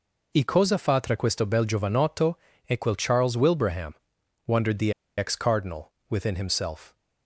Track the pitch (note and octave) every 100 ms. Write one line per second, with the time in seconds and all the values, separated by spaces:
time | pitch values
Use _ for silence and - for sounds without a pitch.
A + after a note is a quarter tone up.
0 | _ _ _ D#3 B2 F3 G3 G3+ - C3+
1 | - A#2 A#2 - G#2 A2+ A2 G#2+ G2 A#2
2 | D3+ - D#3+ E3+ _ _ _ B2 A#2+ G2+
3 | - A#2+ B2+ A#2 C#3+ E3+ G#2+ E2+ D#2+ -
4 | _ _ _ _ - A#2 A2 G#2 G#2+ G#2
5 | _ - G2 - B2 A2 G2 D#2 - _
6 | _ G#2+ A2 F#2 F#2+ - F2 D#2+ - _
7 | _ _